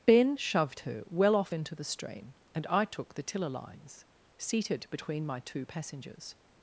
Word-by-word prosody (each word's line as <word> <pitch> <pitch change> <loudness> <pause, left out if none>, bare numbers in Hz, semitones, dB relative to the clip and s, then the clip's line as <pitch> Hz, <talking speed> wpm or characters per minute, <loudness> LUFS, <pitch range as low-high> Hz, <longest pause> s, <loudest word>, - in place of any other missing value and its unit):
Ben 245 +4 +10
shoved 155 - +1
her - - -7
well 200 +3 +6
off 195 -3 +2
into 165 -1 -4
the 150 - -9
stream, 135 -2 -6 0.2
and 160 -1 -3
I 205 - +5
took 205 - -9
the 145 - -6
tiller 180 +2 -2
lines, 130 - -11 0.3
seated 220 -2 -1
between 155 0 -4
my 130 -3 -4
two 130 +1 -7
passengers. 145 -3 -10
160 Hz, 170 wpm, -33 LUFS, 150-205 Hz, 0.3 s, Ben